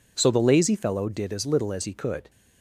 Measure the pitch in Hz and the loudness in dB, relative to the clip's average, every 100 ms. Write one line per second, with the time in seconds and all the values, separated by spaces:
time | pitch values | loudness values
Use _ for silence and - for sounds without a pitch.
0 | _ - 131 117 120 147 180 214 110 98 | _ 0 2 4 4 4 4 0 -2 -2
1 | 104 101 98 101 127 151 104 95 - 92 | -4 -6 -6 -6 -2 -2 -2 -6 -8 -6
2 | 131 78 - _ _ _ | -6 -6 -10 _ _ _